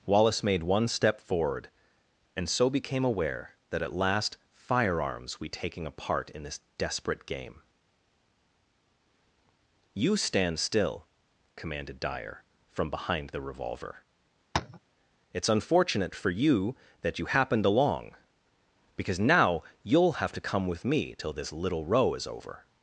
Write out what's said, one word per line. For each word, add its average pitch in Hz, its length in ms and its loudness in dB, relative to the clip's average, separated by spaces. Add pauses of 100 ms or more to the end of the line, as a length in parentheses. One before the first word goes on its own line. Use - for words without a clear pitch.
Wallace 107 360 6
made 95 220 2
one 98 240 2
step - 340 0
forward 73 480 -2 (680)
and 90 140 -4
so 127 200 2
became 135 340 -2
aware 80 480 -2 (180)
that 82 140 -2
at 78 100 -4
last 95 440 0 (140)
firearms 78 880 -2
we 80 80 -6
taking - 380 -8
a 76 60 -6
part - 400 -4
in 76 120 -12
this 76 160 -12 (200)
desperate - 480 -4
game. 65 340 -10 (2250)
"You 170 240 0
stand 87 420 0
still," 90 460 0 (500)
commanded 71 440 -10
Dyer 64 440 -8 (280)
from 80 180 -2
behind 76 420 -4
the 71 120 -6
revolver. 62 640 -10 (1300)
"It's - 160 -2
unfortunate 110 680 2
for - 180 0
you 113 440 2 (240)
that 85 180 -2
you - 80 -4
happened 127 400 2
along, 98 500 2 (800)
because 92 240 -2
now 110 420 4 (220)
you'll 160 300 4
have - 200 -2
to - 80 -6
come 95 260 0
with 87 160 -4
me 107 360 -2
till 78 140 -4
this 73 200 -8
little 82 320 -2
row 95 300 2
is 65 120 -8
over. 57 380 -12 (180)